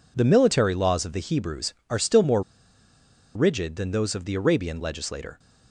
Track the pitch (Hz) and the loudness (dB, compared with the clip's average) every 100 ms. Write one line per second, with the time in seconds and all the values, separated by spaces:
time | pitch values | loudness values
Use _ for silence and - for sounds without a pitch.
0 | _ 120 120 220 262 - 104 92 92 90 | _ 0 4 6 6 4 2 2 2 2
1 | 87 87 - 156 87 71 - _ _ - | -2 -6 -4 -4 -4 -8 -10 _ _ -4
2 | - 226 165 113 95 _ _ _ _ _ | 4 4 4 0 0 _ _ _ _ _
3 | _ _ _ 101 175 - 82 82 92 107 | _ _ _ -2 -2 0 -6 -6 -4 -2
4 | 107 98 90 95 101 120 87 80 82 76 | -4 -6 -6 -2 0 0 -4 -6 -8 -8
5 | - 71 - - _ _ _ | -10 -10 -12 -18 _ _ _